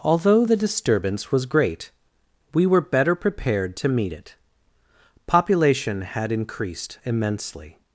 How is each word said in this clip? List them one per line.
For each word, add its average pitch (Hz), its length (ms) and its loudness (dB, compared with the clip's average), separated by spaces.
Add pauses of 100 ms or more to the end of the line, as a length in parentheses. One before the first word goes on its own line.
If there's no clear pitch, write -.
Although 190 420 4
the 226 140 2
disturbance 104 720 -2
was 131 140 0
great, 127 460 -2 (640)
we 170 120 2
were 185 160 4
better 143 340 0
prepared 104 640 -2
to 143 100 -4
meet 113 240 0
it. - 240 -16 (920)
Population 151 760 2
had 110 300 -4
increased 110 720 -6
immensely. 107 720 -4 (160)